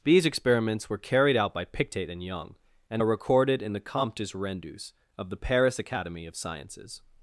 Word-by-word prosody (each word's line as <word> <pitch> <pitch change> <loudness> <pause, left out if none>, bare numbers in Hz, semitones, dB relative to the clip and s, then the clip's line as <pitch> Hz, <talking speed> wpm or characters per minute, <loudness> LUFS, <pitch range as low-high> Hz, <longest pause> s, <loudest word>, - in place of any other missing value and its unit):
These 170 +4 +7
experiments 115 -7 +2
were 105 - -3
carried 130 +5 +4
out 100 -3 +1
by - - -4
Pictet - - -4
and 90 0 -10
Young, 90 -3 -9 0.3
and 110 0 0
are 110 - +4
recorded 130 +4 +3
in 105 0 -6
the 100 - -4
Comptes 110 0 -3
Rendus 95 -3 -8 0.2
of 100 -2 -9
the 100 - -8
Paris 125 +3 +2
Academy 85 -2 -6
of 85 0 -14
Sciences. 80 -5 -10
105 Hz, 185 wpm, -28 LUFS, 90-125 Hz, 0.3 s, These